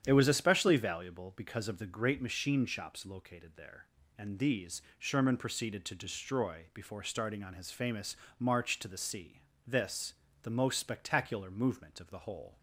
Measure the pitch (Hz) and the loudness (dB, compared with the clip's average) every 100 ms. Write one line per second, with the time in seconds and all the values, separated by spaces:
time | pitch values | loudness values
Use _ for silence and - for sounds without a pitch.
0 | - 139 135 143 175 185 202 143 107 85 | 8 8 8 6 4 6 6 6 4 -4
1 | 90 85 92 - 101 120 101 92 104 107 | -8 -12 -12 -12 -6 -4 -4 -6 -8 0
2 | 120 139 120 - 143 139 117 - 80 - | 0 2 -2 -2 0 2 2 -2 -8 -12
3 | 95 95 - 87 82 80 73 - - _ | -12 -14 -14 -18 -18 -18 -18 -18 -20 _
4 | _ - 104 98 143 110 87 - - _ | _ -10 -8 0 0 0 -4 -12 -12 _
5 | - 139 131 123 - - 113 101 - 92 | 0 4 4 4 -2 -4 -4 -6 -8 -10
6 | 92 - - 131 101 80 82 - - 104 | -8 -8 -2 0 0 -4 -14 -16 -12 -8
7 | - - 110 104 95 90 87 - 123 110 | -6 -4 -4 -4 -8 -12 -12 -4 -2 -2
8 | - - - _ 123 120 120 - 104 92 | -8 -12 -18 _ 4 4 2 -4 -4 -6
9 | - 104 85 - _ _ - 123 95 - | -6 -6 -10 -20 _ _ 0 0 2 -4
10 | - _ _ _ 117 117 131 - - 110 | -8 _ _ _ -4 2 2 2 -4 -8
11 | - 147 - 110 95 98 127 - 80 - | 2 2 2 -6 -6 0 0 0 -10 -16
12 | 87 92 - 90 50 - | -14 -10 -10 -10 -12 -16